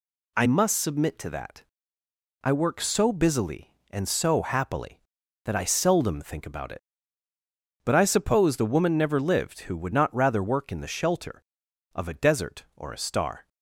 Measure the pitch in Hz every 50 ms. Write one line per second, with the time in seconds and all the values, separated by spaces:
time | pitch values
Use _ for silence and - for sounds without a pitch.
0 | _ _ _ _ _ _ _ 107 117 120 127 180 220 214 - - - 160 147 147
1 | 151 165 - - - 87 71 71 58 - - - _ _ _ _ _ _ _ _
2 | _ _ _ _ _ _ _ _ - 135 143 143 165 170 - - - - - -
3 | 208 240 220 165 160 170 151 131 98 78 69 50 - _ _ _ _ _ - 101
4 | 95 - - - - 165 160 117 - - - 131 135 _ - 67 57 - - _
5 | _ _ _ _ _ _ _ _ _ - 104 98 90 - - - - 180 185 175
6 | 131 101 78 73 - - - 76 - 78 71 76 67 64 - - _ _ _ _
7 | _ _ _ _ _ _ _ _ _ _ _ _ _ _ _ _ _ 120 127 160
8 | 202 190 - 202 - - 240 220 196 156 127 - 117 107 123 160 180 175 165 156
9 | 156 151 151 139 135 165 180 113 64 - - - - - 92 82 85 90 104 139
10 | 151 - - 120 131 135 113 104 95 101 127 139 - - 98 78 - - - -
11 | - 165 175 - - - - - _ _ _ _ _ _ _ _ _ _ _ -
12 | 87 85 80 - - 147 156 131 87 - - - - _ _ _ - 71 55 -
13 | - - - 101 82 65 57 - - _ _ _